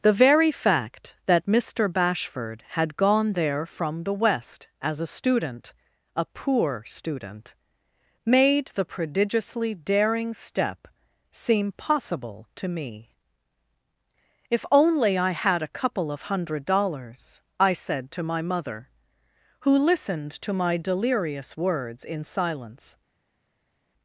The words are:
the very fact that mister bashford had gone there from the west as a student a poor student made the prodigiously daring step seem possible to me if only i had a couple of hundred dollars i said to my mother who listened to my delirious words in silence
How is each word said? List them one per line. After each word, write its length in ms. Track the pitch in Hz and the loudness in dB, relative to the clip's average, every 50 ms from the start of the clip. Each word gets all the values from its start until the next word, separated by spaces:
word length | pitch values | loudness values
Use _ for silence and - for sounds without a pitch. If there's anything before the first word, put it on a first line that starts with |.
| - | 6
the 100 | 214 202 | 4 6
very 380 | 196 247 269 294 311 320 320 | 8 6 8 8 6 4 2
fact 640 | - - - 208 170 139 113 110 - - - - - _ _ | 0 2 2 2 2 2 0 -4 -12 -16 -20 -20 -20 _ _
that 200 | - 180 170 _ | 2 2 4 _
mister 400 | 202 208 240 - - - - 220 | 2 2 2 2 0 -2 -2 -2
bashford 760 | 190 165 190 180 180 180 - - - - 131 117 113 113 110 - - | 0 2 0 0 2 0 -2 -6 -8 -6 -8 -6 -6 -8 -12 -14 -8
had 280 | - 165 160 156 147 | -2 -2 -2 -2 0
gone 360 | - 196 202 208 214 214 220 190 | 2 2 4 4 4 2 0 0
there 340 | 180 160 147 143 143 160 | 0 0 0 0 -2 -4
from 360 | - - - 175 151 156 165 165 | -6 -6 -6 -4 -4 -4 -4 -4
the 120 | 196 202 | -4 -2
west 520 | 196 220 220 165 120 - - - - - _ _ _ | 2 2 2 2 0 -4 -10 -16 -16 -18 _ _ _
as 180 | - 147 156 143 | -4 -4 -2 -2
a 60 | 165 | -4
student 680 | 156 - - - 254 254 233 170 135 117 123 - - _ _ _ _ _ _ _ _ _ | -4 -4 -2 0 2 2 2 0 -4 -8 -10 -14 -18 _ _ _ _ _ _ _ _ _
a 100 | - 165 | -4 -4
poor 580 | _ _ - - 277 269 247 180 147 127 107 110 | _ _ -6 -2 0 2 2 2 0 -2 -6 -8
student 680 | - - - - 165 151 131 - 95 101 107 - - _ _ _ _ _ _ _ _ _ _ _ _ _ _ _ | -8 -8 -6 -4 -4 -6 -6 -8 -10 -12 -14 -16 -18 _ _ _ _ _ _ _ _ _ _ _ _ _ _ _
made 460 | 226 240 262 269 277 285 285 277 - - | 2 4 6 6 4 4 2 -2 -2 -4
the 120 | - 185 | -4 -4
prodigiously 920 | _ - - 170 156 143 190 208 202 - 226 - - - 240 226 226 214 | _ -4 -6 -6 -2 0 0 0 2 0 -2 -2 -2 -4 -4 -4 -4 -4
daring 580 | 170 147 - 202 202 208 220 226 226 226 233 226 | -6 -2 0 2 2 2 2 0 -2 -4 -6 -6
step 540 | - - - _ 202 156 104 92 _ - - _ _ _ _ _ _ _ _ | -8 -10 -4 _ -2 -2 -2 -4 _ -16 -20 _ _ _ _ _ _ _ _
seem 420 | - - - - 226 208 202 202 - | -10 -6 0 2 2 2 2 -2 -6
possible 760 | - - - 302 277 - - 175 135 120 113 101 98 101 _ _ | -8 0 0 0 0 0 -4 -4 -4 -6 -10 -10 -12 -16 _ _
to 120 | - - | -6 -6
me 460 | 180 175 170 147 123 107 107 113 _ _ _ _ _ _ _ _ _ _ _ _ _ _ _ _ _ _ _ _ _ _ _ _ _ _ _ _ _ | -4 -4 -4 -6 -8 -10 -12 -16 _ _ _ _ _ _ _ _ _ _ _ _ _ _ _ _ _ _ _ _ _ _ _ _ _ _ _ _ _
if 140 | 240 233 - - | -2 -2 2 4
only 460 | 285 277 311 339 330 302 247 208 190 | 6 6 6 6 4 2 2 2 2
i 140 | 185 180 185 | 2 0 0
had 300 | 170 - - 208 180 170 | -2 0 0 0 2 0
a 120 | 160 - - | -2 -6 -6
couple 360 | - - 240 _ 202 165 147 147 | -4 -4 -2 _ -2 -2 -2 -4
of 180 | - - - | -6 -4 -4
hundred 320 | 202 185 175 160 156 147 139 | -4 -4 -2 -2 -4 -4 0
dollars 760 | - 190 196 202 190 156 135 127 117 117 - - - - - _ _ _ - | 0 0 2 2 0 -4 -6 -10 -14 -16 -18 -20 -20 -20 -20 _ _ _ 2
i 140 | 196 190 180 | 4 4 4
said 360 | - - - 160 135 131 - | 0 -2 -4 -4 -4 -4 -8
to 120 | - - 165 | -8 -6 -4
my 180 | 160 165 160 | -2 -2 -2
mother 460 | 165 175 180 180 156 135 107 110 131 _ _ _ _ _ _ _ _ _ _ _ _ _ _ _ | -2 -2 -4 -4 -4 -6 -10 -10 -12 _ _ _ _ _ _ _ _ _ _ _ _ _ _ _
who 180 | - 277 277 | 2 4 4
listened 540 | 277 277 311 359 - - - 180 156 147 151 | 6 6 4 2 2 0 -4 -4 -4 -4 -6
to 220 | - - - - 196 | -8 -6 -4 -2 -2
my 240 | 190 180 175 175 | 0 2 0 0
delirious 800 | 175 160 190 185 185 214 254 262 220 180 156 143 139 135 - - | 0 0 -2 -2 0 0 0 0 0 0 -2 -4 -6 -8 -10 -6
words 480 | 156 170 190 170 139 127 117 117 - - | -2 -2 0 0 0 -4 -6 -8 -10 -10
in 180 | - 160 151 156 | -8 -8 -6 -6
silence 720 | - - 202 180 170 160 139 123 107 117 - - - - _ _ _ _ _ _ _ _ _ _ _ _ _ _ _ _ _ _ _ _ _ | -4 -2 -2 -2 -2 -2 -6 -8 -12 -14 -16 -16 -18 -18 _ _ _ _ _ _ _ _ _ _ _ _ _ _ _ _ _ _ _ _ _